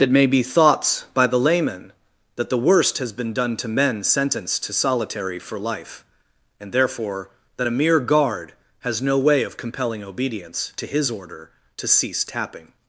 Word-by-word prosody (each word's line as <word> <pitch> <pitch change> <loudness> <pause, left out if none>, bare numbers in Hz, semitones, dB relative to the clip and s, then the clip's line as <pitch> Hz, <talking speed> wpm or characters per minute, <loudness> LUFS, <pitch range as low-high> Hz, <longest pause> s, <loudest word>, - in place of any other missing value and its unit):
It 135 - +5
may 135 +1 +6
be 135 0 +3
thoughts 145 +4 +3
by 130 -1 +5
the 125 0 +1
layman 150 - 0 0.4
that 120 - -4
the 130 - 0
worst 175 +11 +4
has 125 -6 -5
been 115 0 -6
done 120 -1 -1
to 120 - -5
men 115 -2 0
sentenced 140 +6 +1
to - - -4
solitary 110 -8 -1
for 100 +4 -9
life, 110 +1 -7 0.6
and 100 -1 -13
therefore 105 -7 -1 0.3
that 125 - -1
a - - 0
mere 155 +6 +3
guard 140 -2 0 0.3
has 120 -1 -3
no 135 0 +1
way 145 0 +4
of - - -7
compelling 115 -3 -5
obedience 100 -3 -5
to - - -5
his 145 -2 0
order 90 -7 -12 0.3
to - - -7
cease - - +4
tapping. - - -8
125 Hz, 175 wpm, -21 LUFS, 110-135 Hz, 0.6 s, may